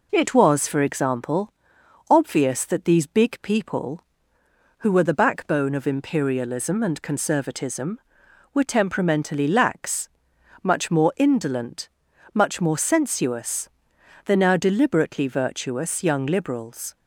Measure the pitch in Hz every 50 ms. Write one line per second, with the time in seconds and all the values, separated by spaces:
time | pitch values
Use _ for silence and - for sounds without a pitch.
0 | _ _ - 339 294 - - 254 208 156 143 143 - - - 147 143 135 - -
1 | 147 131 127 120 123 - 143 180 208 - _ _ _ _ _ _ _ _ _ _
2 | _ _ 285 330 311 - - 160 139 131 127 - - - 180 165 _ 185 170 170
3 | 151 - _ 220 226 240 - - - - 208 220 - - - 127 - 123 151 175
4 | _ _ _ _ _ _ _ _ _ _ _ _ _ _ _ _ - 220 185 185
5 | 165 165 156 - 214 247 - - - - 160 147 139 139 143 139 - 147 135 139
6 | - - - 156 143 135 131 127 123 120 123 123 - - 175 220 233 190 147 -
7 | - - 147 135 - - 156 143 135 - - - 147 127 - - 123 170 220 -
8 | _ _ _ _ _ _ _ _ _ _ _ 277 269 - - 240 196 190 - -
9 | 185 175 156 151 147 - 160 143 143 143 185 240 240 143 - - - - - -
10 | - _ _ _ _ _ _ _ _ _ - - - 185 180 147 - - 175 160
11 | 156 165 - - 277 285 277 226 - 147 127 123 120 120 - - - _ _ _
12 | _ _ _ _ _ - _ 208 - - - - 180 160 156 147 - - 320 330
13 | 294 - - - 165 127 120 117 - - - - - _ _ _ _ _ _ _
14 | _ _ - - _ - 202 190 190 185 185 175 - 190 196 214 294 294 - 165
15 | 151 - - - 143 131 - 139 131 123 - - - 139 123 123 160 - - -
16 | - 170 147 139 135 135 170 202 185 - 127 117 113 113 120 - - - _ _
17 | _